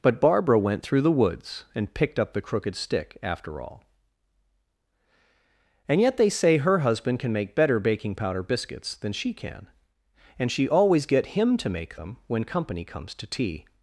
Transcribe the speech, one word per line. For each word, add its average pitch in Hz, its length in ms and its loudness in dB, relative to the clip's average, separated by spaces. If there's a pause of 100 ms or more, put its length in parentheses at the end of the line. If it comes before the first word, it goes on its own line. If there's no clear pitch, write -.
But 120 200 2
Barbara 160 360 4
went 101 260 0
through 139 180 2
the 156 100 4
woods 107 540 0 (100)
and 107 180 -2
picked - 240 -2
up 107 160 0
the 104 80 -2
crooked 101 340 -4
stick - 460 -6
after 82 400 -6
all. - 220 -14 (2000)
And 147 120 2
yet 254 180 2
they 214 120 4
say 165 280 4
her 180 220 2
husband 123 400 0
can 120 140 -2
make 104 220 -4
better 147 240 4
baking 104 360 0
powder 95 280 -4
biscuits - 520 -6
than 104 180 -6
she 240 200 -6
can, - 340 -12 (720)
and 123 120 0
she 135 160 0
always 170 380 4
get 131 220 2
him 233 300 2
to - 120 -4
make 82 280 -8
them 90 220 -12 (100)
when 113 160 -2
company 92 420 -6
comes - 300 -12
to - 120 -14
tea." 90 380 -6 (180)